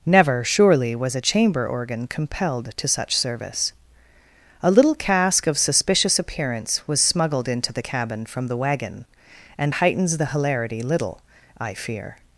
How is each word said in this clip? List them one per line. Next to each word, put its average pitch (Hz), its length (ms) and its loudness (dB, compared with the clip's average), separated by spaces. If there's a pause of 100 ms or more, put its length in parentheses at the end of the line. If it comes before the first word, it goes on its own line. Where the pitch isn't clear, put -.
Never, 151 380 6
surely 135 520 6
was 123 200 -2
a 127 60 -4
chamber 180 480 2
organ 123 400 -6
compelled 139 680 -4
to - 100 -6
such - 300 -2
service. 110 560 -4 (880)
A 175 80 4
little 269 240 6
cask 185 520 0
of 151 100 -2
suspicious - 640 2
appearance 123 680 -4
was 147 140 0
smuggled 151 480 0
into 120 240 -2
the 123 100 -4
cabin 113 440 -4
from 127 220 -6
the 120 100 -4
wagon, 123 480 -4 (520)
and 147 180 0
heightens 175 460 2
the 151 80 0
hilarity 127 560 -2
little, 123 400 -4 (380)
I 110 140 -6
fear. 98 440 -10 (200)